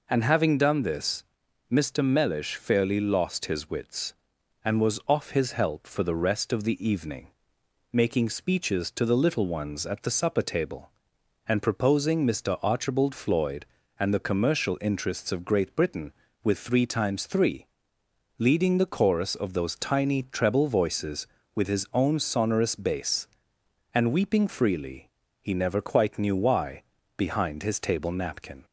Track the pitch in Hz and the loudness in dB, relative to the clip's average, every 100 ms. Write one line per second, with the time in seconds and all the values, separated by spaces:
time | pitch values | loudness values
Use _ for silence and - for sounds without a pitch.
0 | _ 120 117 156 160 143 143 151 101 73 | _ 0 2 4 4 4 2 2 -2 -2
1 | - - _ _ _ _ _ 127 139 - | -4 -8 _ _ _ _ _ 0 2 0
2 | 135 139 131 78 73 - - 101 98 101 | 2 2 2 -2 -6 -10 2 2 4 0
3 | 104 98 85 - - 78 78 76 - - | 2 2 0 -4 -4 -4 -4 -8 -6 -10
4 | - _ _ _ _ _ 110 110 110 107 | -10 _ _ _ _ _ -2 2 2 0
5 | - 147 - 139 127 - 92 76 - - | 0 -2 0 -2 0 -2 -2 -2 -8 -2
6 | 87 82 90 107 - 117 104 104 110 98 | 0 2 0 0 -2 -2 -2 -2 0 -2
7 | 80 67 - _ _ _ _ _ _ 120 | -4 -10 -14 _ _ _ _ _ _ 2
8 | 117 127 117 - - 185 - 95 87 - | 2 2 0 -2 -2 -2 0 -2 -2 -2
9 | 117 120 165 139 95 80 73 73 80 101 | 2 4 2 0 -2 -2 -6 -8 -6 -6
10 | - - 170 - - 85 78 71 - _ | -4 -2 0 0 -2 -2 -4 -8 -14 _
11 | _ _ _ _ - 107 - 101 131 147 | _ _ _ _ -2 0 0 2 4 4
12 | 147 160 131 104 - 90 104 117 - 131 | 2 2 2 0 -2 -2 0 0 -2 0
13 | 139 127 - 87 73 71 - _ _ _ | -2 -2 0 2 2 -4 -12 _ _ _
14 | 101 101 - 98 120 156 - 90 104 95 | 0 0 0 0 2 0 -2 -2 -2 -2
15 | 95 87 - 90 87 104 95 - 175 90 | -2 -4 -6 -8 0 0 2 0 -2 -2
16 | 73 _ _ _ 110 98 - 123 120 117 | -10 _ _ _ -2 -2 0 0 2 0
17 | 104 98 - 190 156 69 - _ _ _ | 0 -2 -4 0 0 0 -16 _ _ _
18 | _ _ _ - 117 160 185 185 185 - | _ _ _ 0 2 4 2 2 0 4
19 | 101 85 95 - 95 90 87 - - 135 | 4 4 -2 -4 -2 -2 -2 -4 -2 0
20 | 139 135 131 - 110 127 147 107 82 - | 0 -2 -4 0 2 2 2 2 0 -2
21 | 78 73 - _ _ - 98 101 - 123 | -6 -8 -12 _ _ -4 0 -2 -2 0
22 | 135 151 - 123 110 113 113 - 92 73 | 2 0 0 0 2 2 0 -2 -2 -2
23 | - - - _ _ _ _ _ _ 127 | -4 -6 -8 _ _ _ _ _ _ 0
24 | 117 151 196 214 208 - 113 85 67 65 | 2 0 0 0 0 0 0 0 -6 -12
25 | - _ _ _ - 92 92 98 - 127 | -18 _ _ _ -4 -2 0 -2 2 2
26 | 107 - 104 95 117 113 73 64 _ _ | 2 0 -2 0 2 0 -2 -10 _ _
27 | _ - 90 107 87 76 104 104 - 85 | _ -4 -2 0 -2 -2 -6 -4 -2 -2
28 | 82 90 87 78 - 69 67 | -2 -4 -6 -8 -16 -18 -18